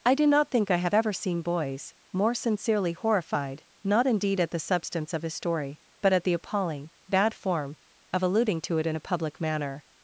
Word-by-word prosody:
I 250 +2 +6
do 300 +2 +3
not 295 0 +5
think 210 -6 +2
I 175 - +5
have 175 +3 +1
ever 215 -1 +3
seen 175 -2 -2
boys 155 -6 -3 0.2
more 205 +5 +2
sincerely 215 -6 0
horrified 160 -8 -1 0.2
not 210 +6 +3
indeed 200 -5 +2
at 170 -2 +1
the 170 - -2
substance 165 -2 -2
of 160 -2 -3
his 165 -1 -4
story, 150 -4 -3 0.2
but 195 -2 +5
at 180 -2 +3
the 180 - +2
appalling 170 -4 -3 0.2
"bad 200 +4 +3
form" 155 -6 -3 0.4
of 185 +1 0
alluding 195 -1 +2
to 160 +1 -1
it 160 - 0
in 160 -1 0
a 160 - -6
public 165 -5 -3
manner. 150 -3 -3
175 Hz, 205 wpm, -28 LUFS, 160-205 Hz, 0.4 s, I